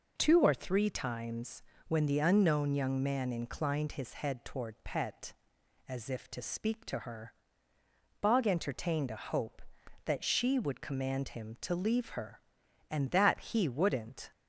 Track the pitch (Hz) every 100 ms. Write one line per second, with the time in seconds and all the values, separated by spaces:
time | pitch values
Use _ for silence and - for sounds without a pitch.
0 | _ - - 339 180 135 - 190 208 -
1 | 127 117 117 117 120 - - - - 160
2 | 147 143 156 208 185 151 143 143 135 135
3 | 139 139 127 120 120 - 147 147 151 -
4 | 127 - 143 127 - 135 113 110 - 165
5 | 117 - - - _ _ _ _ - 127
6 | - 131 - - - - 214 220 - 117
7 | 120 113 113 _ _ _ _ _ _ _
8 | _ _ - 247 226 170 - - 175 160
9 | 131 110 - 147 110 - - - - -
10 | - 139 - - 247 269 160 127 - 135
11 | 131 135 139 120 110 113 - 175 196 240
12 | - - 107 - _ _ _ _ _ 156
13 | 131 180 202 - - 226 160 120 196 123
14 | 110 - - _